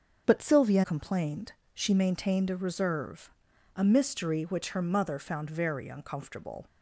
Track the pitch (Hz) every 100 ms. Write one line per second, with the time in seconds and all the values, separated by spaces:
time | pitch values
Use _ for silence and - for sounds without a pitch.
0 | _ _ - - - 294 233 196 190 151
1 | - 185 151 151 214 - _ - - 196
2 | 185 175 202 190 190 185 185 170 185 156
3 | 104 85 - _ _ _ _ - 202 247
4 | 269 - 165 160 160 180 - 190 175 196
5 | 180 139 - 156 151 160 170 139 - 139
6 | - 143 160 - - 52 - _